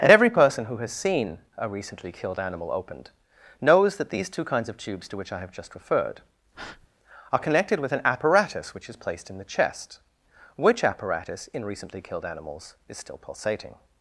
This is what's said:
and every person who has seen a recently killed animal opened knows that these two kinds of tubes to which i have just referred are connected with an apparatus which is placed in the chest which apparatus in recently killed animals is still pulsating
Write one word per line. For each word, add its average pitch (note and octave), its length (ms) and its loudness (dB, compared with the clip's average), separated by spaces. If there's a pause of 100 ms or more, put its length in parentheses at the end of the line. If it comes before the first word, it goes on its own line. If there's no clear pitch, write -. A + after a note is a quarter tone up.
and D3 100 8
every A3 220 10
person C#3 360 4
who A#2 100 -6
has A2+ 160 -6
seen A#2+ 460 -2 (180)
a A2 120 -4
recently G2+ 440 -8
killed F#2 260 -6
animal F2 320 -6
opened D#2 400 -8 (500)
knows F#3+ 360 6
that - 140 -4
these - 180 -2
two - 160 -6
kinds A2+ 240 -2
of G#2 80 -10
tubes F#2+ 320 -10
to G#2 80 -8
which G2 160 -8
i F2+ 80 -6
have F#2 100 -12
just - 240 -16
referred D#2+ 460 -2 (1120)
are C3 80 2
connected E3 400 2
with C3+ 100 -2
an C#3+ 140 0
apparatus D3+ 680 2
which - 160 -12
is - 60 -12
placed - 340 -8
in F#2+ 100 -12
the G2 120 -14
chest - 480 -2 (560)
which F#3 300 2
apparatus F2+ 680 -4
in A#2 120 -6
recently G2 360 -8
killed F2 240 -8
animals D#2 500 -12 (140)
is - 80 -14
still - 200 -14
pulsating D2 580 -6 (260)